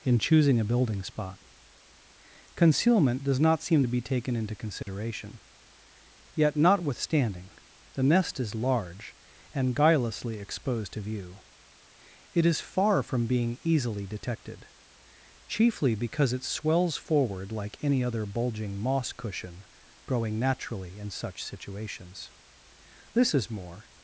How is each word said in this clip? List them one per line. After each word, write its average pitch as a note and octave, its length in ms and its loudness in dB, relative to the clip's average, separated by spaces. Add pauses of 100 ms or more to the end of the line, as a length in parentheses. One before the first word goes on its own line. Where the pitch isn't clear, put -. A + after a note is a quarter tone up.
In A#2+ 140 4
choosing C#3+ 420 6
a A2 60 2
building A2 380 0
spot, F#2+ 340 -8 (1160)
concealment D#3+ 680 4
does C3+ 200 0
not D#3+ 200 4
seem D3 220 2
to B2+ 60 2
be A#2+ 160 0
taken B2 340 -2
into G#2+ 180 -4
consideration; G#2 840 -8 (960)
yet D3+ 200 2
notwithstanding D3 960 2 (460)
the C3+ 80 0
nest D#3+ 360 2
is A2 160 -4
large G#2+ 600 -4 (380)
and B2+ 200 0
guilelessly B2 640 2
exposed A2 540 -6
to A2 80 -6
view, G2 380 -8 (960)
it E3 100 4
is E3 160 2
far F#3+ 400 2
from A#2+ 240 0
being A#2+ 380 0
easily A#2+ 420 0
detected, G2+ 600 -8 (800)
chiefly D#3+ 480 2
because A#2 360 0
it B2+ 140 -4
swells E3 520 0
forward G2 540 0
like G#2 300 -6
any C#3 240 2
other A2+ 220 -2
bulging G#2+ 500 -4
moss B2+ 360 -2
cushion F#2 520 -10 (400)
growing A2+ 340 -2
naturally G#2 600 -4
in G#2 100 -8
such - 340 -8
situations. G2 920 -10 (800)
This A#3+ 200 4
is B2 160 0
more F#2+ 380 -10 (180)